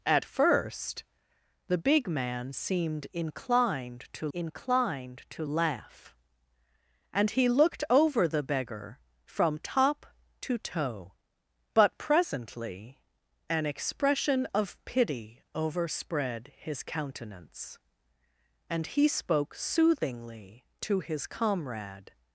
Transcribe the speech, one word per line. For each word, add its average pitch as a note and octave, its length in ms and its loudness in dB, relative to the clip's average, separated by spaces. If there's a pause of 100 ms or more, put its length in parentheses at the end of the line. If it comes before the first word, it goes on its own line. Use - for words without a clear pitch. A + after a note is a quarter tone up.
At D3 200 4
first - 800 0 (640)
the F3+ 100 2
big C4+ 300 2
man B2+ 440 -2
seemed D#3+ 640 -2
inclined D#3+ 960 -2
to - 220 -6
inclined E3 960 -2
to - 160 -8
laugh, D3 720 -4 (1000)
and G#3 200 2
he B3+ 180 4
looked C#4 400 4
over C4 380 4
the D3 160 0
beggar B2 560 -4 (240)
from D#3 360 0
top C4+ 460 0 (360)
to A#3+ 180 -2
toe, A2+ 540 -6 (600)
but G#3+ 240 6
presently A#2 1040 -2 (480)
an D#3+ 160 2
expression C4 880 0
of G#3 320 -2
pity A#2+ 560 -2 (140)
overspread D3+ 1000 -2
his - 280 -8
countenance, A2 960 -8 (920)
and E3 180 -2
he C#4+ 200 2
spoke - 480 0
soothingly A#2 1080 0 (160)
to G3 180 0
his D#3 260 -4
comrade. A#2 840 -4 (240)